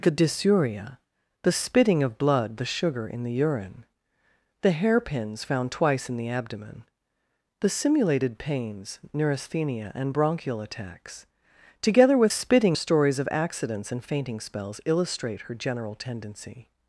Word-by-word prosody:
The 185 - +5
dysuria, 150 - +1 0.5
the 180 - +4
spitting 205 -3 +4
of 130 -5 -1
blood, 125 -6 +1
the 125 - -5
sugar 125 -4 -2
in 120 +2 -9
the 120 0 -5
urine, 120 -5 -2 0.8
the 200 - +5
hairpins 150 - 0
found 125 -3 -2
twice 135 -4 +1
in 125 - -5
the 115 0 -6
abdomen, 115 -2 -8 0.7
the 205 - +2
simulated 175 - +1
pains, 115 -9 -6 0.2
neurasthenia, 145 - -3
and 135 +2 -4
bronchial 150 -4 -1
attacks, 105 -4 -12 0.6
together 255 +5 +7
with 220 -3 +5
spitting 210 -5 +4
stories 145 -3 +2
of 140 - -2
accidents 115 - -3
and 125 -1 -6
fainting 135 -7 -5
spells 105 -1 -9
illustrate 160 - -1
her 120 - -11
general 115 -3 -5
tendency. 110 -1 -12
130 Hz, 135 wpm, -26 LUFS, 115-160 Hz, 0.8 s, together